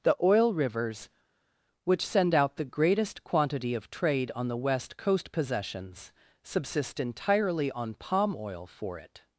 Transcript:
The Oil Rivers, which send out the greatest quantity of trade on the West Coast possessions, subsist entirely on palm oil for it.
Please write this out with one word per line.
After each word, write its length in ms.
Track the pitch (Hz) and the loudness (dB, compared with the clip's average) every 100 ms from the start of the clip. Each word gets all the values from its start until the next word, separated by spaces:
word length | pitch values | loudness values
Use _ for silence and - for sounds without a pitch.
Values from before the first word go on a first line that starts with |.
The 120 | - 147 | 2 4
Oil 320 | 180 214 233 | 4 6 4
Rivers, 560 | 170 135 113 117 107 - _ _ _ _ _ _ _ | 2 0 0 -4 -6 -16 _ _ _ _ _ _ _
which 200 | - 185 | 0 0
send 300 | - 208 180 | 2 2 4
out 220 | 160 143 - | 4 2 -2
the 80 | |
greatest 580 | 135 - 160 196 214 - | -6 2 2 4 0 -6
quantity 520 | - 165 147 139 123 | -2 0 2 -2 -2
of 140 | 117 - | -4 -6
trade 420 | - 170 139 127 | -2 0 2 -2
on 120 | 120 123 | -2 -4
the 100 | 120 | -2
West 400 | 135 131 - - | 0 -2 -4 -6
Coast 340 | - 196 - | 0 0 0
possessions, 840 | - 131 117 98 95 95 90 - _ _ _ | -4 -2 -2 -4 -10 -10 -16 -20 _ _ _
subsist 560 | - 180 139 156 131 - | -4 -4 -2 -4 -4 -4
entirely 720 | 123 117 - 202 202 170 143 | -6 -4 2 2 2 0 -2
on 240 | 123 113 | -2 -6
palm 400 | 107 - 190 208 127 | -8 -2 0 0 -2
oil 300 | 107 87 90 | -6 -8 -12
for 320 | - 101 87 | -8 -8 -8
it. 240 | 78 - _ | -12 -20 _